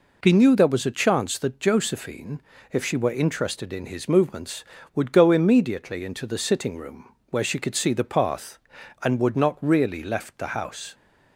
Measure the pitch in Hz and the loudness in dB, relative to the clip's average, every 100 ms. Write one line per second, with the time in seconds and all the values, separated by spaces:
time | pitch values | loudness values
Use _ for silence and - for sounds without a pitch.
0 | _ _ 185 180 262 247 160 131 135 - | _ _ 4 6 6 6 4 4 -2 0
1 | - 165 98 - 139 135 196 214 - - | 2 2 -2 -4 -6 -2 0 0 -2 -8
2 | - - 82 151 _ - _ 127 - 131 | -10 -14 -12 -12 _ -20 _ -6 -2 -2
3 | 120 120 156 - - - 95 95 87 90 | -2 0 -2 0 -6 -6 -10 -10 -10 -10
4 | - 170 175 87 85 - - - - - | 2 2 2 -4 -12 -14 -16 -20 -8 -4
5 | 131 185 170 170 175 247 151 92 - 92 | 2 6 6 6 6 4 2 -6 -8 -10
6 | 92 92 113 113 - 196 117 82 73 76 | -8 -10 -8 -6 -2 -2 -2 -8 -14 -16
7 | - _ _ 120 113 127 131 - 151 120 | -20 _ _ -4 -2 -4 -4 -2 -2 0
8 | 120 160 101 67 - - _ - - _ | 0 0 0 -4 -10 -20 _ -20 -20 _
9 | 127 123 123 120 147 - 143 160 120 87 | -2 2 2 2 0 0 0 2 2 -4
10 | 78 110 - - - - 90 - - - | -6 -6 -8 -12 -8 -6 -8 -12 -18 -20
11 | _ _ _ | _ _ _